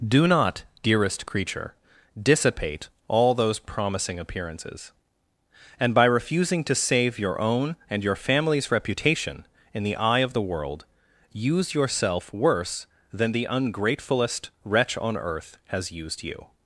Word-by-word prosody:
Do 135 +9 +6
not, 170 - +3 0.2
dearest 110 -3 +2
creature, - - -5 0.4
dissipate 125 - +2 0.2
all 120 +3 +5
those 110 -2 +1
promising 100 -4 -4
appearances, 85 -1 -10 0.9
and 120 -1 +2
by 120 +1 +8
refusing 160 +8 +2
to 135 -1 0
save 125 -3 +3
your 100 -3 -2
own 120 +9 0
and 105 0 -2
your 100 -1 +1
family's 145 +2 +1
reputation 150 +9 0 0.3
in 110 - -5
the 105 0 -1
eye 115 +3 +3
of 130 -1 +1
the 115 - 0
world, 75 -6 -6 0.5
use 160 - -1
yourself 110 -11 0
worse - - 0 0.3
than 115 0 0
the 120 +1 -1
ungratefullest 120 +1 -1
wretch - - +2
on 115 -1 -3
earth - - -7
has 95 -2 -5
used 80 -2 -8
you. - - -10
115 Hz, 135 wpm, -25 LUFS, 100-130 Hz, 0.9 s, by